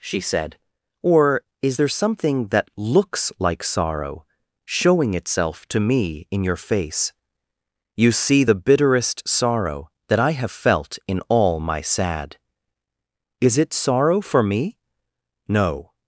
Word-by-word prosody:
she - - -4
said. - - -4 0.4
"Or 155 -5 +4 0.2
is 135 -1 -1
there 145 0 +1
something 155 - -1
that 105 0 0
looks 130 - 0
like 90 -3 -2
sorrow, 75 -3 -4 0.4
showing 165 - +2
itself 85 -2 -3
to - - -1
me 105 - -1
in 100 -1 -2
your 90 -1 -1
face?" - - -2 0.8
"You 120 +2 +5
see 140 +5 +4
the 110 -7 +3
bitterest 135 +1 +3
sorrow 100 - 0 0.2
that - - +3
I 155 - +3
have 125 -7 -5
felt - - 0
in 95 -2 -2
all 100 -8 +3
my 80 -1 -4
sad." 80 -5 -3 1.0
"Is 125 +1 +4
it 155 0 +1
sorrow 145 +9 +2
for 190 - +2
me?" 115 - -2 0.7
"No. - - -1
115 Hz, 135 wpm, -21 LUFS, 90-145 Hz, 1.0 s, You